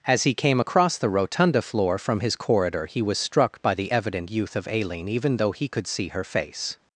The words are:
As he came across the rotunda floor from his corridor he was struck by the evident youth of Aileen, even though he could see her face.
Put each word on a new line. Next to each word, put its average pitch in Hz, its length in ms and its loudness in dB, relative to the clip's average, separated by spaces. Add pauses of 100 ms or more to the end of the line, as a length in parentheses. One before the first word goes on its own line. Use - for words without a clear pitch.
As 127 160 2
he 135 100 4
came 135 260 2
across 175 380 2
the 117 140 0
rotunda 117 500 2
floor 98 380 0
from 107 220 0
his 110 180 -2
corridor 87 500 0
he 120 160 -6
was 101 160 0
struck - 440 0
by 101 120 2
the 98 180 -2
evident 98 400 -2
youth 107 240 -2
of 95 140 -4
Aileen, 90 400 -4
even 120 300 0
though 104 140 2
he 143 160 -6
could 104 180 -6
see 92 220 -6
her 95 160 -4
face. - 520 -6 (200)